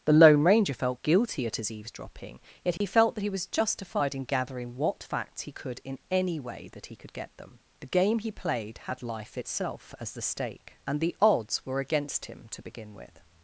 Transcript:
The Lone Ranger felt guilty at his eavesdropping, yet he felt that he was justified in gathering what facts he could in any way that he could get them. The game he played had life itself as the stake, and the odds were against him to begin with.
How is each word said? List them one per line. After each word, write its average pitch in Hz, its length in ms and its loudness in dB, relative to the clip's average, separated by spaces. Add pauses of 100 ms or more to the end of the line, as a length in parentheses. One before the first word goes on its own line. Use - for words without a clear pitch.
The 156 80 6
Lone 151 300 10
Ranger 190 300 4
felt 127 300 -4
guilty 165 420 2
at 113 120 -4
his 107 120 -6
eavesdropping, 110 720 -12 (240)
yet 175 100 0
he 202 140 -2
felt 226 260 4
that 208 80 -8
he 202 80 -2
was 190 160 -4
justified 160 720 -2
in 135 80 -4
gathering 123 520 -4
what 147 280 -2
facts - 400 -6
he 147 100 -12
could 131 340 -8
in 135 140 -8 (140)
any 185 280 0
way 113 340 -10
that - 140 -14
he 113 80 -14
could - 180 -16
get - 240 -10
them. 95 220 -18 (220)
The 131 60 -12
game 202 320 2
he 214 120 -6
played 117 540 -6
had - 160 -6
life 113 380 -8
itself - 640 -8
as 117 100 -8
the 117 100 -12
stake, - 520 -8 (120)
and 147 140 -2
the 165 220 0
odds 156 440 2
were 131 140 -4
against 147 460 -4
him - 260 -14
to - 100 -12
begin 107 320 -14
with. - 320 -18 (180)